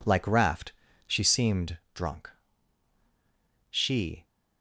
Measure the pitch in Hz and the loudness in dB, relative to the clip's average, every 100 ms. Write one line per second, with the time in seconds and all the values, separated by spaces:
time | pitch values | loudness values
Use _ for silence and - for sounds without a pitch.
0 | 107 95 - 113 95 78 - _ _ _ | 2 2 4 4 2 0 -12 _ _ _
1 | - - 101 - 117 95 85 85 _ - | -6 0 2 2 2 0 -2 -8 _ -6
2 | 85 69 - _ _ _ _ _ _ _ | -6 -6 -16 _ _ _ _ _ _ _
3 | _ _ _ _ _ _ _ - - 127 | _ _ _ _ _ _ _ -4 -2 -2
4 | 85 78 _ _ _ _ | -2 -8 _ _ _ _